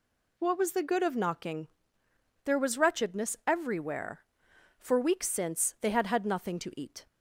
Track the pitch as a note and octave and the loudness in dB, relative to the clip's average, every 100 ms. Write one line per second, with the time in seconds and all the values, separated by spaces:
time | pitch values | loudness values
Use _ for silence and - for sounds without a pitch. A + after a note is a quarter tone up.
0 | _ _ _ _ F4 F4+ F4+ F#4+ D4+ F#4 | _ _ _ _ 0 2 0 0 0 2
1 | F4 B3+ F3+ E3+ E3+ D#3 D#3 _ _ _ | 2 2 -2 -2 -6 -6 -8 _ _ _
2 | _ _ _ _ - C#4 C4 A#3+ D#4+ D#4+ | _ _ _ _ 0 2 2 4 2 2
3 | G#3 F#3+ A3+ - - E4+ D4 F#3 D3+ C#3 | -2 -2 -4 -2 0 0 0 -4 -2 -6
4 | - - _ _ _ - _ _ - B3 | -6 -12 _ _ _ -20 _ _ 0 2
5 | C#4 F#4+ - - E3+ E3 - - A3 A#3 | 4 0 0 -2 -2 0 -2 0 0 2
6 | G3+ A#3 G3+ F#3 - F3 - - C#3+ - | 2 0 0 -2 -4 -6 -8 -10 -12 -14
7 | - _ | -20 _